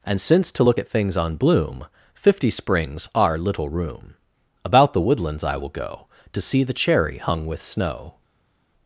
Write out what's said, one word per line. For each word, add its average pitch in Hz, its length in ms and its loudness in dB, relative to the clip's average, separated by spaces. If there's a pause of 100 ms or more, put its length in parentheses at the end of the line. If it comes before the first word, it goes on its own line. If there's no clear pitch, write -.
And 98 140 -2
since 180 340 2
to - 100 2
look 120 180 4
at 101 120 -6
things 98 280 0
on 82 180 -2
bloom 80 500 0 (280)
Fifty - 360 2
springs 80 640 -2
are 90 240 2
little 85 320 -4
room, 73 460 -6 (500)
About 131 280 6
the 90 80 2
woodlands 82 420 0
I 71 140 -4
will 69 120 -8
go - 380 -10 (260)
To 98 80 -4
see 135 220 0
the 127 100 -4
cherry 82 460 0
hung 80 260 -4
with 78 160 -8
snow. 82 540 -6 (720)